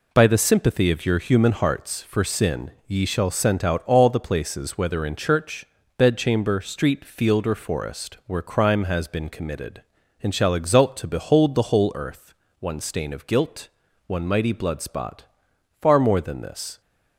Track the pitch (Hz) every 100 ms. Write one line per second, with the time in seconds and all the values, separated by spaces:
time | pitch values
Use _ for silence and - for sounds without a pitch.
0 | _ - 113 107 - 214 123 - 92 80
1 | 92 87 - 123 117 - 85 65 - -
2 | - 107 95 - 95 64 64 - _ 98
3 | 95 - 92 - 113 95 87 82 - 123
4 | 123 123 - 87 76 76 69 - 87 85
5 | 76 76 - 151 - - - _ _ -
6 | 127 117 127 110 104 98 - - 151 139
7 | - - 110 107 107 107 - 76 52 -
8 | - - - 90 - - 107 104 92 87
9 | 80 82 78 - 80 71 62 - _ _
10 | _ _ 101 - 98 87 85 123 139 -
11 | 82 82 - 156 156 127 117 110 101 -
12 | 73 - _ _ _ _ 90 78 - 90
13 | 73 71 - 117 156 - - _ _ _
14 | _ 90 87 104 113 104 90 76 - 73
15 | 58 - _ _ _ _ _ _ 156 143
16 | 123 95 78 67 50 - - - _ _
17 | _